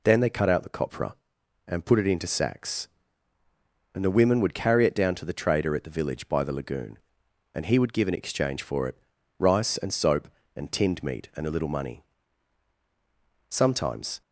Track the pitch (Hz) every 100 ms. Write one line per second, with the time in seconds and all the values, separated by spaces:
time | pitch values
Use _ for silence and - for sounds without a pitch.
0 | 107 113 123 - 98 87 - - - -
1 | 52 - _ _ _ _ - 87 - 117
2 | 98 90 - - 60 - - - - _
3 | _ _ _ _ _ _ _ _ _ 95
4 | 95 98 117 123 101 - 120 117 113 -
5 | 95 92 80 - - 78 78 76 80 80
6 | 73 64 - 73 69 69 69 67 53 53
7 | _ _ _ _ _ - 80 127 123 110
8 | 95 87 - - 71 67 - 71 65 -
9 | _ _ _ _ 92 98 113 - 98 -
10 | 80 73 - _ _ - 71 - 98 87
11 | 71 58 - - 78 80 76 71 65 58
12 | _ _ _ _ _ _ _ _ _ _
13 | _ _ _ _ _ - 131 127 67 57
14 | - - _